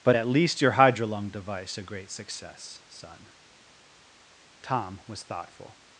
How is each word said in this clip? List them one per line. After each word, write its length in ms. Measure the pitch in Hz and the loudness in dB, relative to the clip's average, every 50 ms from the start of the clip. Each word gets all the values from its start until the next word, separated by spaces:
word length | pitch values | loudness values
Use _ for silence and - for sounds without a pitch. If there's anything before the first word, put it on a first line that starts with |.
| _ | _
"But 140 | 127 123 | 6 4
at 140 | 113 113 120 | 6 2 2
least 320 | 127 147 175 156 - - | 4 4 4 4 2 2
your 120 | - 127 | 2 4
hydrolung 580 | 107 131 131 131 120 110 113 107 107 101 101 101 | 8 8 8 8 8 4 -2 -4 -4 -4 -6 -6
device 460 | 98 104 92 98 101 92 95 - - | -8 -10 -8 -8 -8 -8 -8 -8 -10
a 60 | 110 | -10
great 300 | 98 90 104 95 95 95 | -10 -10 -12 -12 -12 -12
success, 720 | - - 107 - - - 92 80 80 - - - - - - - | -14 -14 -12 -12 -12 -12 -12 -16 -16 -16 -18 -18 -18 -20 -20 -20
son!" 380 | - - - 85 85 - 92 - - - - - - - - - - - - - - - - - - - - - - - - - - - | -20 -20 -18 -18 -20 -20 -20 -20 -20 -20 -20 -20 -20 -20 -20 -20 -20 -20 -20 -20 -20 -20 -20 -20 -20 -20 -20 -20 -20 -20 -20 -20 -20 -18
Tom 400 | - - 135 123 104 92 95 95 - | -6 -4 -4 -4 -4 -6 -12 -14 -14
was 160 | - 107 - - | -14 -14 -14 -10
thoughtful. 540 | - 98 87 85 - - - - - - - - - - | -10 -8 -8 -8 -12 -16 -20 -20 -20 -20 -20 -20 -20 -20